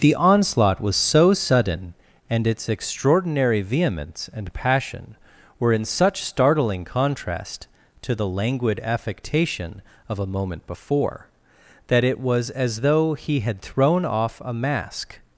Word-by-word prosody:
The 150 0 +6
onslaught 175 - +4
was 100 -2 -1
so 165 +5 +6
sudden, 100 - +1 0.3
and 115 0 0
its 115 -1 -2
extraordinary 135 - +1
vehemence 95 - -3
and 100 -5 -9
passion 120 -2 -2 0.4
were 120 -1 +3
in 110 0 -1
such 195 - +1
startling 130 - +2
contrast 135 - -4 0.3
to 125 - -3
the 105 -3 -3
languid 110 +4 -2
affectation 115 - -3 0.3
of 105 -2 -5
a 100 - -3
moment 95 -3 -6
before, 140 +11 -3 0.6
that 125 0 +4
it 130 - +1
was 125 -1 -1
as 125 -5 -3
though 155 +4 +2
he 145 -1 -2
had 105 -3 -4
thrown 160 - +2
off 115 -3 -2
a 125 - -6
mask. 130 +3 -4
120 Hz, 135 wpm, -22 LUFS, 105-145 Hz, 0.6 s, The